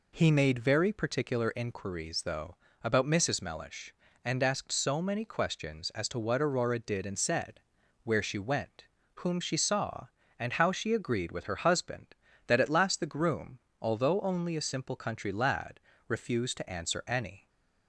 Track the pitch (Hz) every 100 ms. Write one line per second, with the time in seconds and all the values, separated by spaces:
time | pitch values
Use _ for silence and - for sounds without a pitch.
0 | _ - 165 147 139 123 117 143 190 -
1 | 156 - - 120 113 120 120 - 101 85
2 | 80 85 - 78 78 - _ _ 120 131
3 | 131 165 - 107 87 80 71 - - _
4 | _ _ 120 131 131 135 - - - 147
5 | 185 208 220 - 95 - 78 78 87 107
6 | 104 123 110 127 147 131 120 120 - 101
7 | 95 101 - 165 - - _ _ _ _
8 | - 107 - 107 104 139 - - _ _
9 | _ - 180 175 - 160 - 208 127 -
10 | - _ _ _ 123 - 170 185 214 226
11 | 175 110 87 87 - 95 165 175 - -
12 | - - _ _ - 120 127 156 190 -
13 | 156 143 170 107 82 127 _ _ 113 110
14 | 131 196 196 180 170 160 - 131 - 127
15 | - 113 104 98 131 87 - - _ _
16 | _ 113 - 117 127 - - 90 85 -
17 | - 123 113 101 _ _ _ _